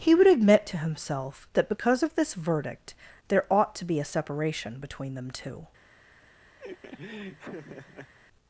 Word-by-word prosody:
He 330 0 +6
would 380 +3 +7
admit 210 - +7
to 185 - -7
himself 145 -4 -7
that - - +1
because 240 +4 +1
of 325 -1 -1
this 315 -2 -1
verdict 165 -4 -5 0.3
there 195 -2 +2
ought 205 +2 +3
to 180 - -9
be 170 -4 -2
a - - -3
separation 150 -5 -5
between 135 -1 -11
them 130 -1 -11
two. 130 - -13
165 Hz, 135 wpm, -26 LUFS, 145-215 Hz, 0.3 s, would